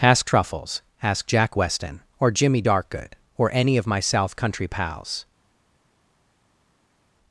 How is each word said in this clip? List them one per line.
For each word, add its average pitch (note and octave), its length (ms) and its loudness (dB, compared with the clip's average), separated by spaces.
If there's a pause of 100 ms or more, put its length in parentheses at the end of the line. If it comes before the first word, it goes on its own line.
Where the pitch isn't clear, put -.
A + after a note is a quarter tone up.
Ask B2 220 6
Truffles, - 580 -2 (200)
ask G2+ 240 -2
Jack A2 320 0
Weston, - 460 -2 (180)
or B2 100 4
Jimmy C3 320 2
Darkgood, G2 540 -2 (240)
or A#2 160 2
any B2+ 240 2
of G#2 80 0
my G2+ 140 0
south G2 360 -2
country G2 320 -4
pals." - 580 -8 (2000)